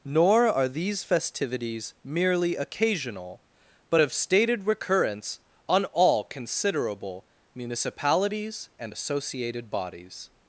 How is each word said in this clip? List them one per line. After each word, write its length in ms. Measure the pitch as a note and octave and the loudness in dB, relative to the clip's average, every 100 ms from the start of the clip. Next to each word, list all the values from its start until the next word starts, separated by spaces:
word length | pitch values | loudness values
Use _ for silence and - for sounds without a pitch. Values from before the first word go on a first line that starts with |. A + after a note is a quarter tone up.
Nor 440 | C#3 D3+ F3 A3+ A#3+ | 0 4 6 6 4
are 200 | D3+ C3 | 2 0
these 360 | C3+ F#3 G3+ | 0 -4 -4
festivities 880 | - E3+ - - C3 B2 A#2+ A2+ - _ | 0 0 0 -4 -4 -2 -4 -6 -10 _
merely 520 | C3+ D#3+ F#3 F3+ F3 | -6 0 2 2 0
occasional, 880 | - D#3+ - A3 F#3 C3 G2+ F2+ F#2 _ _ _ _ _ | -2 -6 0 0 0 -4 -8 -10 -14 _ _ _ _ _
but 120 | E3 | 4
of 140 | C#3+ | 4
stated 520 | - - F#3 A3+ A#3 | 0 2 4 4 0
recurrence 720 | G3 G#3+ - F#3+ B2+ G#2 - - _ _ - | 0 -4 0 2 2 -2 -10 -14 _ _ 0
on 180 | F#3 | 2
all 400 | G3 D#3+ F3 A#2 | 2 4 4 4
considerable 1000 | G2+ C#3 A#2 - G3+ E3 A#2 G2+ G#2 F#2 _ _ _ | -2 -10 -8 -2 -2 0 -2 -4 -8 -10 _ _ _
municipalities 1120 | B2 A#2+ A#2+ B2+ - C#3+ E3 G3 G#3+ G#3+ G#3+ - - | -10 -6 -4 -6 -2 2 2 2 -2 -6 -10 -16 -12
and 160 | A2+ | -10
associated 800 | - - C#3+ - C3 A#2+ A#2+ A2+ | -8 -4 -4 -4 -4 -4 -4 -4
bodies. 600 | G#2+ F#2 F2 F2+ - - _ | -4 -4 -8 -16 -18 -20 _